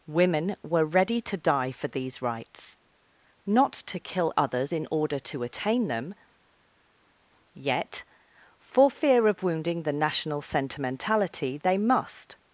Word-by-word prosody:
Women 175 +3 +2
were 165 -1 +2
ready 185 +9 +2
to 210 -3 -3
die 130 -5 +1
for 130 +3 -6
these 130 -2 -6
rights 115 -2 -5 0.7
(not 250 +7 +4
to 180 - -1
kill 170 0 -2
others 135 +1 0
in 160 -2 -3
order 155 -2 -1
to 135 0 -5
attain 215 - 0
them). 130 - -4 1.4
Yet - - -2 0.5
for 270 +2 +5
fear 255 -5 +4
of 205 -3 +1
wounding 170 -1 -1
the 150 -2 -1
national 150 0 0
sentimentality 140 +3 -1
they 185 +5 +2
must 235 +6 +1
160 Hz, 130 wpm, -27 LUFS, 140-200 Hz, 1.4 s, for